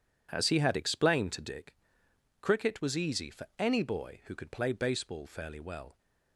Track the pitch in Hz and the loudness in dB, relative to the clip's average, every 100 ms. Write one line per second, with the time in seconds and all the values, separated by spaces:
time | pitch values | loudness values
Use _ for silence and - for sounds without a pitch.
0 | _ _ - 80 - 160 143 78 - - | _ _ -6 0 4 4 4 2 -2 2
1 | 156 156 92 - 76 71 - _ _ _ | 4 4 0 -4 -8 -12 -14 _ _ _
2 | _ _ _ _ - 220 226 - 147 143 | _ _ _ _ 0 2 2 0 -2 0
3 | 175 113 76 - - - 220 247 143 92 | 0 -2 -6 -12 -16 -2 2 2 2 -2
4 | 64 69 - 95 78 - 123 117 123 127 | -4 -14 -10 -10 -8 -2 0 2 0 0
5 | - 80 71 - 80 76 82 82 65 _ | -4 -10 -8 -8 -8 -8 -8 -10 -12 _
6 | _ _ _ | _ _ _